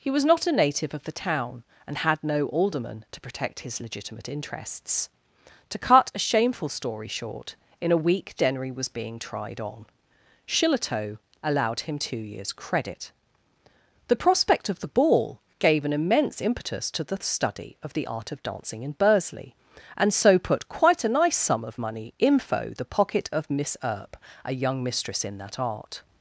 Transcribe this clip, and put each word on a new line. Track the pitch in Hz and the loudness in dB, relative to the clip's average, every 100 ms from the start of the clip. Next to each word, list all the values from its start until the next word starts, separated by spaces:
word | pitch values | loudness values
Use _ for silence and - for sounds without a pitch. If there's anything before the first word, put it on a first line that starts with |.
He | 277 | 0
was | 277 | 2
not | 285 330 359 | 4 4 4
a | |
native | 269 147 - 147 | 4 2 2 -6
of | 147 | -6
the | - | -8
town, | - 190 151 123 127 - _ - | -8 -4 -2 -4 -10 -16 _ -10
and | 147 | -2
had | 156 156 | 0 0
no | 151 147 143 | 0 0 0
alderman | 151 196 151 117 110 - | 0 0 -2 -6 -10 -14
to | - | -16
protect | 127 - 127 - | -14 -6 -6 -6
his | 131 - | -12 -10
legitimate | 117 104 - 113 117 | -10 -10 -10 -12 -8
interests. | 147 - - 107 - - - - _ _ _ - - _ | -8 -8 -10 -10 -10 -6 -4 -6 _ _ _ -20 -20 _
To | - | -10
cut | - 254 - | 6 6 6
a | 202 | -4
shameful | - 220 240 247 147 | 2 4 2 0 -6
story | - 123 107 110 | -4 -6 -6 -8
short, | - 113 117 - - _ _ | -8 -8 -10 -12 -18 _ _
in | 170 | 2
a | 170 | 4
week | 160 190 - | 4 2 -2
Denry | - 135 135 131 | 0 0 0 -6
was | 127 127 | -6 -6
being | 117 110 113 | -6 -8 -10
tried | - 107 107 110 | -8 -8 -6 -6
on. | 107 113 110 _ _ _ _ _ - | -8 -10 -20 _ _ _ _ _ -4
Shillitoe | - 330 277 - 113 107 107 _ _ | 0 2 2 0 -4 -4 -10 _ _
allowed | 151 143 117 117 | 0 0 0 -2
him | - 147 | -6 -6
two | - 117 | -4 -6
years' | 107 104 98 | -8 -8 -10
credit. | - - 165 110 - - _ _ _ _ _ _ _ _ _ - | -10 -4 -2 -2 -10 -16 _ _ _ _ _ _ _ _ _ 0
The | |
prospect | 233 349 370 - - - | 2 4 4 4 2 2
of | 185 | -6
the | 156 | 0
ball | - 311 180 110 - _ _ | 4 6 4 2 -8 _ _
gave | 170 156 | 2 4
an | 147 | 0
immense | 147 170 247 285 - | -2 2 2 2 -2
impetus | 214 240 - 107 - | -4 -4 -6 -8 -6
to | - | -6
the | 151 190 | -6 -6
study | - - 113 - - - | -4 -2 -2 -2 -14 -12
of | 139 | -6
the | - - | -4 -4
art | 113 - | -8 -8
of | 143 | -8
dancing | 113 98 - 110 | -8 -8 -10 -8
in | 135 | -8
Bursley, | 147 202 208 - 139 123 _ _ - - - | 2 6 6 2 -10 -14 _ _ -20 -18 0
and | 208 | 2
so | - 214 185 | 6 8 6
put | - 151 - | 4 -2 -2
quite | - 330 349 | 4 6 6
a | 220 | 2
nice | 262 339 - | 2 2 2
sum | - 117 | 0 0
of | 113 | -2
money | 117 110 110 110 _ | -6 -6 -6 -12 _
info | 262 285 - - - - | 6 6 4 -2 -2 -6
the | |
pocket | 127 - 196 208 - | -2 2 2 2 0
of | 156 - | -4 -2
Miss | 143 147 - | -2 -2 -2
Earp, | 123 101 - - - - | -4 -4 -8 -18 -20 -12
a | - | -6
young | 131 127 131 | -2 0 0
mistress | 123 - - - | -2 -2 -4 -4
in | 104 101 | -6 -8
that | 98 - | -10 -4
art. | 123 107 - - _ _ | -4 -4 -10 -18 _ _